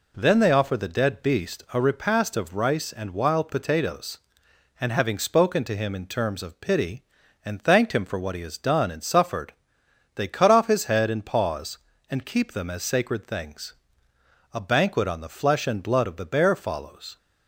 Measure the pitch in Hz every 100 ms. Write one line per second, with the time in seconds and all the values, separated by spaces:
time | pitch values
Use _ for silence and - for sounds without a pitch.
0 | _ - 131 226 208 139 135 120 95 87
1 | 139 - 139 127 82 - - 127 135 135
2 | - 226 220 117 82 95 120 156 - -
3 | 107 90 135 160 156 135 - 160 113 71
4 | - - _ _ _ _ _ _ 123 117
5 | 113 101 - 160 180 170 117 104 107 98
6 | 92 - 113 95 90 - - 190 87 113
7 | _ _ _ _ 104 101 - 196 233 120
8 | 92 95 95 87 82 - 131 156 104 78
9 | - 170 170 90 73 _ _ _ _ _
10 | _ - 101 - 190 226 220 214 - 110
11 | 110 110 - 117 92 76 76 - _ _
12 | _ 135 - 240 233 104 87 90 - 131
13 | 123 113 - 98 78 - - _ _ _
14 | _ _ _ _ _ 98 92 123 196 156
15 | 98 82 80 - 143 147 - 107 95 127
16 | 107 87 87 139 180 196 - 76 69 -
17 | - - _ _